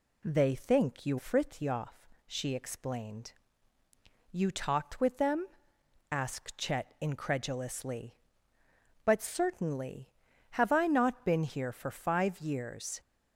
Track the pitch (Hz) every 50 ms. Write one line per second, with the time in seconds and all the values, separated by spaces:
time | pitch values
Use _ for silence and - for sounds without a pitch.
0 | _ _ _ _ - 175 147 151 139 135 131 - - - 240 277 208 131 - -
1 | - 143 139 127 - - - 269 294 - - - 151 139 127 117 110 - - -
2 | - - - _ _ _ - - - 143 131 127 - - - - - 131 127 120
3 | 110 110 107 110 117 - - _ _ _ _ _ _ _ _ _ _ _ _ _
4 | _ - _ _ _ _ - 175 190 190 175 - - - 139 147 - - - -
5 | 254 254 254 - 277 285 294 320 370 381 - _ _ _ _ _ _ _ _ _
6 | _ _ 151 143 131 127 - - _ - - - - - 147 127 - _ _ _
7 | 151 151 139 - - - 143 131 - - 131 127 127 123 - - - 131 123 117
8 | 113 117 _ _ _ _ _ _ _ _ _ _ _ _ _ _ _ _ _ _
9 | _ 220 220 214 - - - - 349 370 359 - 180 160 143 131 131 127 - -
10 | 131 _ _ _ _ _ _ _ _ _ - - 240 208 285 320 339 339 302 254
11 | 240 254 247 - - 180 165 160 160 143 - 143 131 123 120 - - 139 - -
12 | - - 165 175 185 196 180 - 151 156 143 127 120 117 98 - - - - -
13 | _ _ _ _ _ _ _